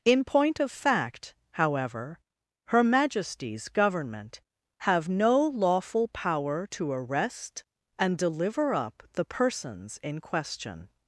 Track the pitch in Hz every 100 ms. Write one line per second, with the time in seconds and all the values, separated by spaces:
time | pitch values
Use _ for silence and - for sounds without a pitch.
0 | - 254 269 277 294 311 262 - 285 220
1 | 120 - - _ _ - 160 143 127 117
2 | 127 170 _ _ _ _ - 240 233 202
3 | 202 220 175 - 120 110 - - 202 180
4 | 135 107 107 - _ _ _ _ - 175
5 | 160 190 220 262 311 254 185 185 - 226
6 | 233 - 180 156 143 151 196 - 156 131
7 | 123 139 226 - - - _ _ _ -
8 | 190 175 175 156 185 254 294 180 110 _
9 | - - 170 - 254 - 135 101 202 -
10 | 151 151 - 170 143 - 117 85 85 _